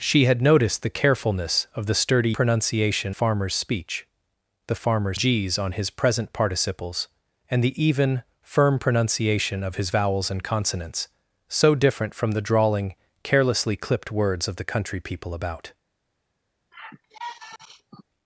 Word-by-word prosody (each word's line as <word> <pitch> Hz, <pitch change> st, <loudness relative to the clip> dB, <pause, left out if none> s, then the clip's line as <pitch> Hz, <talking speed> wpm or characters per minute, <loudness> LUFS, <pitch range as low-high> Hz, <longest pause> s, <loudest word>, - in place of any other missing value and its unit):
She 145 Hz, -4 st, +5 dB
had 125 Hz, -1 st, +3 dB
noticed 140 Hz, -5 st, +5 dB
the 115 Hz, -, -2 dB
carefulness 110 Hz, -, +1 dB
of 110 Hz, -, -5 dB
the 110 Hz, -, 0 dB
sturdy 120 Hz, +2 st, +3 dB
pronunciation 110 Hz, -4 st, +1 dB
farmer's 100 Hz, -3 st, -1 dB
speech, -, -, -4 dB, 0.6 s
the -, -, -2 dB
farmer's 100 Hz, -4 st, -1 dB
g's 105 Hz, -3 st, +1 dB
on 100 Hz, -2 st, -3 dB
his 100 Hz, 0 st, -3 dB
present 115 Hz, -2 st, -1 dB
participles, 90 Hz, -4 st, -2 dB, 0.4 s
and 125 Hz, -1 st, +1 dB
the 130 Hz, +5 st, -1 dB
even, 135 Hz, -5 st, +2 dB, 0.2 s
firm 140 Hz, -2 st, +3 dB
pronunciation 110 Hz, -5 st, 0 dB
of 95 Hz, -1 st, -6 dB
his 100 Hz, -3 st, -3 dB
vowels 100 Hz, -2 st, 0 dB
and 95 Hz, -1 st, -5 dB
consonants, 95 Hz, -7 st, -3 dB, 0.4 s
so 155 Hz, -1 st, +5 dB
different 130 Hz, -6 st, +1 dB
from 115 Hz, -3 st, -1 dB
the 110 Hz, 0 st, -2 dB
drawling, 105 Hz, -3 st, +1 dB, 0.3 s
carelessly 125 Hz, -6 st, +2 dB
clipped -, -, -4 dB
words 100 Hz, -4 st, -1 dB
of 95 Hz, -, -6 dB
the -, -, -8 dB
country 100 Hz, -4 st, -4 dB
people 90 Hz, -1 st, -9 dB
about. 85 Hz, -1 st, -8 dB
110 Hz, 135 wpm, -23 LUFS, 95-120 Hz, 0.6 s, She